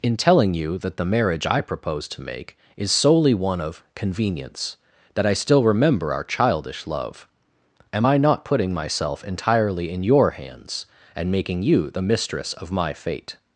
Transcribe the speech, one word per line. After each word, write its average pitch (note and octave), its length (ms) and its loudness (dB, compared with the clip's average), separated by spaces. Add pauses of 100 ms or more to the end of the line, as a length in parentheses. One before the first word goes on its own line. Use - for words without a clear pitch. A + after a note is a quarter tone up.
In A#2 140 0
telling B2+ 380 6
you E2 240 -2
that F#2 180 -6
the F2+ 80 -2
marriage F#2 400 0
I G2+ 160 4
propose D#2 480 -6
to - 120 -14
make C2 360 -14 (180)
is G2 160 -4
solely D3 440 4
one F#2 260 0
of D#2 220 -8 (100)
convenience, F2+ 840 -4 (360)
that G#2 140 0
I G2+ 60 2
still C#3 300 2
remember G#2+ 480 2
our C#2+ 120 -4
childish D#2+ 640 -2
love, C#2 400 -8 (680)
am A2 140 2
I C#3 120 4
not C#3+ 280 2
putting G2 280 0
myself D2+ 520 -4
entirely F#2+ 680 0
in F#2 140 -4
your A#2 260 4
hands B1+ 540 -14 (300)
and E2+ 160 -2
making F#2 320 -2
you G#2+ 260 2
the F#2 140 -4
mistress G2 500 -2
of E2 180 -10
my E2+ 220 -2
fate? - 440 -8 (180)